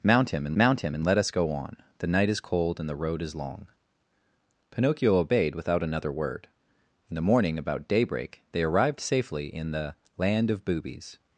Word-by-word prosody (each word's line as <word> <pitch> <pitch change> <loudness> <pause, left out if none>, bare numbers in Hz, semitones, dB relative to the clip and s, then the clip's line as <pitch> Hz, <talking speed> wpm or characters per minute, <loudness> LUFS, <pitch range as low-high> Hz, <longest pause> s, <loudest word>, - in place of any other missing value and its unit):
Mount 120 +4 +6
him 75 -3 -3
and 75 +5 -4
mount 125 +4 +5
him 75 - -3
and 80 +2 -3
let 95 +3 +4
us 105 - +2
go 85 -3 0
on: 70 -2 -6 0.2
the 90 - -4
night 95 +4 +3
is 105 - 0
cold 85 -1 -1
and 80 - -5
the 75 - -5
road 80 +2 -3
is 80 -1 -6
long." 70 -3 -9 1.0
Pinocchio 130 -5 +3
obeyed 75 -3 +2
without 85 +1 -1
another 80 -2 -3
word. 70 - -5 0.6
In - - -7
the 80 - -4
morning 85 -5 +3
about 75 - -5
daybreak - - -1
they 85 - 0
arrived 95 - +2
safely 75 - -2
in 80 -1 -6
the 75 -1 -5 0.2
"Land 110 +5 +2
of 100 -2 -3
Boobies." 80 -4 -6
85 Hz, 195 wpm, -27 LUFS, 75-105 Hz, 1.0 s, Mount